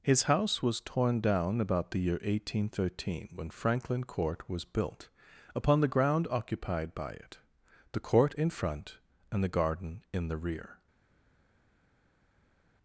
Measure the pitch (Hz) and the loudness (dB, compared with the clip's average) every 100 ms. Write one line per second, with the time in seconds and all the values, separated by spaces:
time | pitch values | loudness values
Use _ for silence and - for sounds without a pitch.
0 | - 131 - 156 208 - 123 110 - - | 4 2 4 2 2 0 0 -2 -4 0
1 | 123 120 107 95 87 113 101 90 85 90 | 2 4 4 4 2 0 2 0 0 0
2 | 90 87 - 107 - 107 104 - 92 - | 2 0 0 -2 0 -2 -2 0 -2 -2
3 | - 87 - 87 80 - 113 120 - 123 | -6 -6 -8 -8 -10 -2 0 0 -2 -4
4 | 127 - 80 82 - 90 - - 92 - | -2 -2 -2 -2 -6 -6 -2 -2 -2 -6
5 | - _ - - - - 147 147 147 131 | -20 _ -20 -20 -8 -2 2 4 4 2
6 | 139 156 170 123 - - - 85 82 - | 2 2 0 -4 -4 -6 -2 -2 -4 -6
7 | 69 50 50 - _ _ _ - _ - | -8 -10 -16 -20 _ _ _ -20 _ -8
8 | - 117 143 - 160 - 87 73 - - | 4 4 4 2 -2 0 -4 -4 -10 -20
9 | _ _ _ 104 95 90 80 80 85 87 | _ _ _ -2 0 2 2 0 -6 -10
10 | _ 92 82 80 85 80 - - _ _ | _ -4 -2 -2 -2 -4 -8 -20 _ _
11 | _ _ _ _ _ _ _ _ _ _ | _ _ _ _ _ _ _ _ _ _
12 | _ _ _ _ _ _ _ _ | _ _ _ _ _ _ _ _